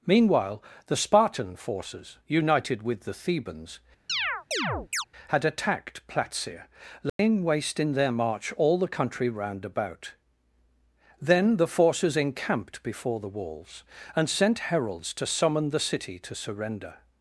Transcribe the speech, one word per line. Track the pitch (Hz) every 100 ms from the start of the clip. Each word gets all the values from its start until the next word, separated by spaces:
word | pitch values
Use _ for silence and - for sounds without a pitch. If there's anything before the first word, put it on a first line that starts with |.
Meanwhile, | - 214 220 143 98 104 - - -
the |
Spartan | 147 - 208 220 - 95
forces, | 90 - 98 - - - -
united | _ 156 156 147 - 117
with | 110 113
the | -
Thebans, | 95 - 170 107 78 80 - _ _ - 1077 719 427 - 480 214 - - - - - -
had | 151
attacked | 156 - - 180 - - -
Platsea, | - 117 - - 82 - - - -
laying | 139 - 220 214
waste | 165 151 - -
in | 151
their | 135 139
march | 117 117 104 -
all | - 151 180
the | 180
country | - 127 - 123
round | 107 101 98
about. | 101 - 101 82 - - _ _ _ _ _ _ _ _ _ _
Then | 139 180 208 214
the | 165
forces | - 165 151 175
encamped | 147 143 135 - 143 95 -
before | 120 - 127 113
the | 101
walls | 104 87 78 85 - _ - -
and | - 160
sent | - 196 233 -
heralds | 170 113 85 -
to | -
summon | 135 - 160 151 151
the | 147
city | - 139 - 90
to | -
surrender. | 107 - 101 107 107 90 - _ _